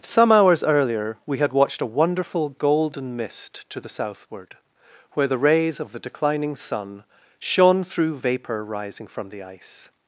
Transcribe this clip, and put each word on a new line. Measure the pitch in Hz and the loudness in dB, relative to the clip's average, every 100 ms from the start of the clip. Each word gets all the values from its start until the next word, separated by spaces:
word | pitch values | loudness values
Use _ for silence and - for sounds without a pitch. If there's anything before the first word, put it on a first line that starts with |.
Some | - - 233 | 0 4 6
hours | 214 190 156 | 8 6 4
earlier | 143 147 131 113 107 110 - | 4 2 2 0 -2 -6 -6
we | 135 | 0
had | 143 | 2
watched | 135 135 - | 4 2 0
a | |
wonderful | 123 120 165 180 175 175 147 | -4 0 0 0 -4 -4 -4
golden | 135 143 151 156 139 131 | -2 0 2 0 -4 -8
mist | 120 107 - - - - | -6 -6 -8 -14 -16 -14
to | - | -12
the | 117 | -10
southward, | - 110 98 _ 104 92 - _ _ _ - _ | -8 -8 -8 _ -18 -16 -20 _ _ _ -20 _
where | - 139 | -2 0
the | 127 | 2
rays | 143 160 160 151 | 4 4 0 -4
of | 123 | -10
the | 113 | -10
declining | 123 - 147 151 147 | -12 -2 -2 0 -4
sun | 139 - 113 98 101 _ _ _ _ | -6 -6 -6 -6 -14 _ _ _ _
shone | - - 185 185 | -4 4 6 6
through | 185 - 160 | 0 -2 -2
vapour | 143 123 127 127 110 | 0 -2 -2 -4 -6
rising | 107 104 101 101 104 | -6 -8 -8 -10 -12
from | - 98 | -10 -10
the | 101 | -12
ice. | 92 92 - - - _ | -14 -16 -18 -20 -20 _